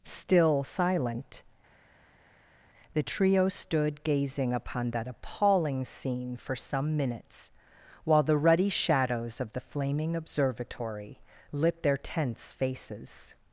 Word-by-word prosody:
Still 160 Hz, -6 st, +4 dB
silent, 140 Hz, -6 st, -2 dB, 1.5 s
the 150 Hz, -1 st, +1 dB
trio 190 Hz, +4 st, +4 dB
stood 150 Hz, -5 st, -1 dB
gazing 140 Hz, -4 st, 0 dB
upon 120 Hz, 0 st, -3 dB
that 115 Hz, 0 st, -3 dB
appalling 150 Hz, -, +1 dB
scene 125 Hz, -1 st, -5 dB
for 130 Hz, +2 st, -5 dB
some 145 Hz, +4 st, -2 dB
minutes, 125 Hz, -6 st, -4 dB, 0.5 s
while 155 Hz, -1 st, +6 dB
the 150 Hz, +1 st, +3 dB
ruddy 165 Hz, +6 st, +5 dB
shadows 125 Hz, -, +2 dB
of 115 Hz, -4 st, -4 dB
the 125 Hz, -, -5 dB
flaming 145 Hz, +5 st, -2 dB
observatory 120 Hz, -8 st, -3 dB, 0.3 s
lit 165 Hz, +3 st, +1 dB
their 140 Hz, -2 st, +3 dB
tense 135 Hz, -5 st, -3 dB
faces. 130 Hz, -1 st, -5 dB
140 Hz, 110 wpm, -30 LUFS, 125-160 Hz, 1.5 s, while